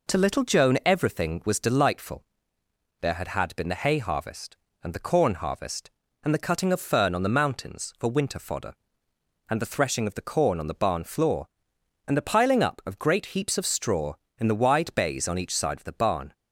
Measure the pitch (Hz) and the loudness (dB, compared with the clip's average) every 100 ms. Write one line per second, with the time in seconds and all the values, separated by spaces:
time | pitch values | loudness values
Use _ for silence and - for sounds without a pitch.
0 | - 190 190 - 254 175 131 131 - 185 | 0 2 4 2 2 4 6 4 4 2
1 | 113 - 80 82 104 104 117 131 139 - | 2 0 -4 -2 -2 0 0 2 2 0
2 | - - _ _ _ _ _ _ _ _ | -10 -14 _ _ _ _ _ _ _ _
3 | 85 85 92 104 87 - 85 90 143 156 | -4 -2 -4 -2 -2 -2 -4 -2 0 0
4 | 95 73 - - - _ _ _ 87 82 | -2 -4 -4 -14 -18 _ _ _ -8 -8
5 | - 175 147 85 78 65 62 - - _ | 0 4 4 0 -4 -6 -8 -10 -12 _
6 | _ _ 151 151 - 170 185 180 - 131 | _ _ -2 -2 0 0 0 0 2 2
7 | 98 90 98 127 147 123 - - - _ | 2 2 2 2 0 -4 -12 -12 -14 _
8 | 117 131 139 - - 71 52 - _ _ | -2 0 -2 -6 -8 -8 -8 -18 _ _
9 | _ _ _ _ _ 110 - - 139 - | _ _ _ _ _ -4 -4 0 0 0
10 | 107 - - - 135 87 76 82 98 87 | -2 -4 -4 0 2 0 -4 0 0 0
11 | 80 - 156 80 - _ _ _ _ _ | -4 -2 0 0 -6 _ _ _ _ _
12 | - 143 - 214 254 254 120 - - 98 | -2 -2 2 2 4 4 2 -2 -12 -2
13 | 151 190 - 190 196 - - - - 87 | 0 0 -2 -6 -2 -4 -2 -4 0 0
14 | 73 - _ _ 113 107 127 147 170 - | -2 -8 _ _ 0 4 4 2 0 -2
15 | 87 65 82 90 90 - 78 71 - - | -2 -2 -4 -4 -4 -4 -4 -6 -10 -2
16 | 113 78 71 _ _ | 0 0 -8 _ _